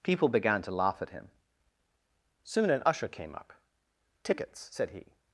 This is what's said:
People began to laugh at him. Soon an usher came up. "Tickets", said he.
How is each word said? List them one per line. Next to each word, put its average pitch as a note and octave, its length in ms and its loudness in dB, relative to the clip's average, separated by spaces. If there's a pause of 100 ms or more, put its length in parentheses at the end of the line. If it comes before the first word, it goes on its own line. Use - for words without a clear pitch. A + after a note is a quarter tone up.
People F3 260 4
began G#2+ 340 2
to G2 80 -8
laugh F#2 300 0
at - 100 -8
him. - 180 -14 (1120)
Soon A3 280 2
an C3+ 140 2
usher D3+ 240 2
came D#2 260 -12
up. - 160 -16 (720)
"Tickets", - 480 -4
said G2+ 200 -4
he. F#2+ 160 -14 (260)